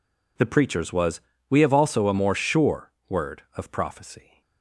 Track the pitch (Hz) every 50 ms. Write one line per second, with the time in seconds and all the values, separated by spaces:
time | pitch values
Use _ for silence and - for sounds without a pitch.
0 | _ _ _ _ _ _ _ _ 120 - - 147 143 - - 87 80 - - 90
1 | 87 85 80 - _ _ _ _ _ _ 135 143 151 135 135 143 151 147 - 120
2 | 101 101 101 98 98 98 95 - - - - 160 151 110 78 67 - _ _ _
3 | _ _ 98 87 76 69 78 - _ _ _ - - - - - 85 76 - -
4 | 92 - - - _ _ _ _ _ _ _ _